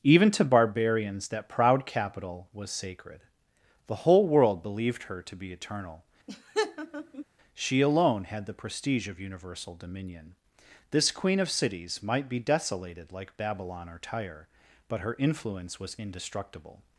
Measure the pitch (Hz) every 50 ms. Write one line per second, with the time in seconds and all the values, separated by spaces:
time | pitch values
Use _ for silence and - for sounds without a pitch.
0 | - 143 156 170 202 214 202 - 175 135 127 117 117 110 101 117 113 113 113 113
1 | 107 101 98 98 - - 110 107 - _ - - 120 123 131 135 135 - - 120
2 | 104 98 - 98 95 90 87 90 90 _ - 104 101 92 - - - 95 90 -
3 | - 87 80 - - _ _ _ _ _ _ _ _ _ _ _ _ - 113 -
4 | - 160 180 196 208 170 147 147 127 107 98 85 82 107 101 107 117 123 117 -
5 | - - 98 90 85 - - 87 95 92 90 87 - - 107 101 95 85 80 90
6 | _ _ _ _ _ - 220 - _ - _ 403 427 - - 302 311 320 302 285
7 | - _ - 262 294 _ _ _ _ _ _ - - - 131 131 139 147 147 160
8 | 175 156 117 101 92 - 107 107 101 113 98 - - 110 - - - 143 135 120
9 | 92 101 95 85 95 98 95 87 90 90 90 - - 95 87 85 92 87 92 95
10 | 98 92 87 82 78 85 90 _ _ _ _ _ _ - - - _ _ - 151
11 | 151 - - - - 190 190 196 190 160 - - 147 120 98 87 85 85 - -
12 | - 107 120 139 139 127 123 123 110 139 147 160 - - - 90 92 87 85 87
13 | 82 - 90 95 98 - _ - 107 107 107 95 95 90 90 87 87 85 82 85
14 | - - - 113 104 92 78 76 80 _ _ _ _ _ _ _ _ _ - 101
15 | 90 113 117 - 135 151 156 - - 113 98 92 90 90 - - 95 92 - -
16 | 110 101 90 90 - - - 104 98 - - 85 76 - - 90 _ _ _